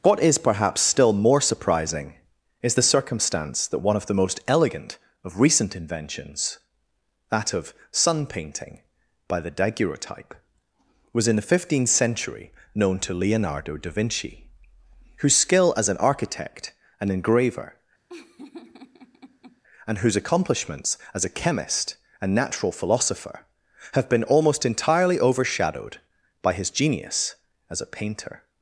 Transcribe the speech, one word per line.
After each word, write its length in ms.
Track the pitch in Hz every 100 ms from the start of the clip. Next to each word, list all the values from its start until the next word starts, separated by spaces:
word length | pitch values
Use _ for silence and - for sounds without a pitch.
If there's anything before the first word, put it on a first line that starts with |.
What 200 | 185 202
is 160 | 160 143
perhaps 420 | 123 104 104 -
still 320 | - - 120
more 280 | 104 110 143
surprising 720 | - 113 - 82 80 80 69 - _ _ _ _
is 100 | 120
the 180 | 127 120
circumstance 760 | 139 - 110 - 85 76 - -
that 180 | 69 98
one 120 | 104
of 80 | -
the 80 |
most 260 | 98 95 - -
elegant 500 | 147 139 76 - - _ _ 92
of 160 | 87
recent 340 | 143 - 95 95
inventions, 840 | 80 82 76 - 71 - - - _ _ _ _ _ _ _
that 220 | 110 107
of 220 | 92 78 - _
sun 340 | - - 160 143
painting 540 | 92 78 - - - _ _ _ _ _
by 140 | 87
the 80 | 82
daguerreotype, 840 | 76 98 107 98 67 - - - - _ _ _ _ _ _ _
was 160 | 117 113
in 80 | 107
the 140 | -
fifteenth 400 | 175 - 143 123
century 640 | - 117 117 - 55 - - _
known 240 | 107 98 92
to 140 | -
Leonardo 600 | 90 95 110 92 73 76 76
da 140 | 85
Vinci, 580 | 101 113 - - - - - - _ _ - - -
whose 180 | 143 -
skill 380 | - 185 175 -
as 140 | 101
an 80 | 95
architect 720 | 120 139 - - 78 - - _ _ _
and 100 | 101
engraver, 640 | 92 87 117 127 - - - _ _ _ 349 - _ - 349 240 - - _ 262 _ - _ - _ _ - -
and 120 | 104
whose 180 | 113 101
accomplishments 840 | - 170 185 - - 73 - - -
as 120 | 98 92
a 100 | -
chemist 600 | 170 123 67 - - - _ _
and 120 | 98
natural 380 | 101 135 - 95
philosopher, 680 | - 87 120 - - - - _ _ _ _ -
have 160 | 135 127
been 160 | 117
almost 400 | - 147 156 143
entirely 560 | 123 110 - 165 185 175
overshadowed 760 | 123 127 127 - 85 67 53 - _ _ _ _
by 120 | 92
his 160 | 90 92
genius 680 | - 151 107 - - - - _ _ _
as 120 | 82
a 40 | -
painter. 580 | - 107 104 - - _ _